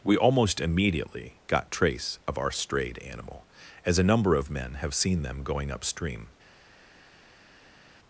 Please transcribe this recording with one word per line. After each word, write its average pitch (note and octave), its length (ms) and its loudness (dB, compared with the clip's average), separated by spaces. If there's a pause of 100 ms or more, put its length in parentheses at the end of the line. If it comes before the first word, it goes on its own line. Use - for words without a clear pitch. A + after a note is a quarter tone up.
We G2+ 140 4
almost A#2 420 4
immediately E2 880 -2
got - 220 -2
trace - 580 -2
of - 100 -6
our C2+ 140 -2
strayed B1+ 480 -4
animal, - 480 -14 (380)
as F2+ 140 4
a F#2 40 4
number G2 320 6
of C#2 140 -2
men C2 260 -8
have D2 200 -6
seen F#2 260 2
them C2+ 220 -6
going C#2+ 260 -4
upstream. A#1+ 640 -8 (1800)